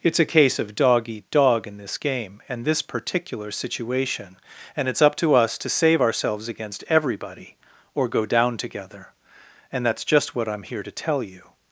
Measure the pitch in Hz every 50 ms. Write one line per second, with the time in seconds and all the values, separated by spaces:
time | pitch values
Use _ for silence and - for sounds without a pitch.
0 | - 175 - - 160 - - 160 147 131 - - 117 107 110 - 143 127 123 120
1 | 113 120 113 107 98 _ - 151 139 131 120 113 104 107 101 101 101 98 - -
2 | - 143 135 127 110 95 98 - - - 127 117 117 147 156 - - - - -
3 | - - - 175 - - 135 110 104 104 - - - 120 - - 117 117 127 131
4 | 135 127 - - 104 90 95 _ _ - - - - - - 156 135 131 120 -
5 | 151 147 - - 175 156 143 123 113 110 - - - 127 - - 170 160 165 151
6 | 127 117 113 - - 120 107 107 110 117 104 - 110 104 104 - - - 165 160
7 | 156 139 110 95 - 95 90 92 92 - _ _ _ _ _ _ _ _ _ 139
8 | 131 117 - 117 107 107 123 117 120 123 120 107 - 110 - 104 95 92 - 101
9 | 95 - _ _ _ _ _ - - - _ _ _ _ - 127 123 120 110 -
10 | - - 156 147 - - - 127 113 104 107 104 92 - 123 107 95 104 - -
11 | - 165 151 139 120 95 92 92 - _ _ _ _ _